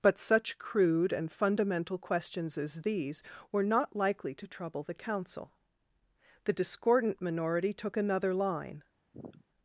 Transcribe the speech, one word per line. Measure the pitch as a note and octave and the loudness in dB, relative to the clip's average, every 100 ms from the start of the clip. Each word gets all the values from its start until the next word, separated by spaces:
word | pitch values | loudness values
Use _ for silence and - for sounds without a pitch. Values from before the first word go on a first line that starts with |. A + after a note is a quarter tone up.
But | G3+ F#3+ | 6 4
such | - A3 - - | 2 2 2 -10
crude | - A3 F3 E3 F#3 | -4 4 4 6 2
and | - D#3+ | 0 -4
fundamental | - G3+ G#3 G3+ F3 E3+ F#3 | 0 0 2 2 0 -2 -6
questions | - F3 - F#3 E3 D#3 | -2 -2 -2 -6 -4 -4
as | D3 D#3 | -6 -4
these | G#3+ G#3 C#3 D3+ - - - | -4 -2 -4 -8 -14 -20 -4
were | G3+ | -2
not | G3+ A3+ D4 | 2 2 0
likely | G#3 G3 G3+ D3 | 0 0 0 -6
to | - F#3+ | -8 -12
trouble | - E3+ C#3+ | -10 -8 -6
the | D3 | -6
Council. | E3+ - G3+ F#3 - - _ _ _ _ _ _ _ _ _ | -8 -4 -4 -4 -10 -14 _ _ _ _ _ _ _ _ _
The | - | -2
discordant | F#3+ F3+ - A#3 B3 A3+ - | 0 -2 0 4 4 4 -2
minority | F3+ E3 E3 E3+ F#3+ | -2 -2 0 0 0
took | G3+ G#3 | -2 -4
another | G#3+ G#3 F#3 F#3+ | -2 0 2 0
line. | F#3 G3 D#3+ C#3+ D3 _ _ _ - - - _ _ | 0 0 -2 -6 -12 _ _ _ -16 -16 -18 _ _